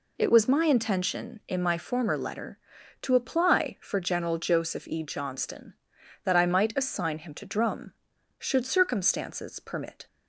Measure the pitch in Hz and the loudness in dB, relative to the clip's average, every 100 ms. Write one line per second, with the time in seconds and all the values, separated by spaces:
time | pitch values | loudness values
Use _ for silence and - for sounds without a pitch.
0 | _ - - 233 226 285 330 247 - 190 | _ -2 6 6 6 4 4 4 2 0
1 | 185 - 180 - - 185 180 170 - 247 | 0 -6 -8 -12 -6 -2 0 -2 -2 -2
2 | 226 151 123 - - - _ - - _ | 0 -2 -2 -6 -10 -14 _ -20 -20 _
3 | - 254 254 330 349 - - - - 196 | 2 2 2 0 2 2 0 -6 -4 -4
4 | 180 175 170 165 - 170 165 151 - 165 | 0 -2 0 -2 2 2 2 -8 -4 -4
5 | 151 - 143 135 - - - - _ _ | -4 -6 -6 -6 -8 -10 -14 -20 _ _
6 | - - - 175 180 180 220 247 262 - | -20 -6 2 4 4 4 2 0 -4 -2
7 | 170 151 170 143 196 208 226 104 - _ | -4 -4 -8 -12 -6 0 0 -2 -10 _
8 | _ _ _ _ - 262 262 359 359 214 | _ _ _ _ 0 0 2 2 4 2
9 | 175 - - - 90 - - 160 135 - | 0 -2 -6 -8 -10 -10 -8 -6 -6 -12
10 | - _ | -20 _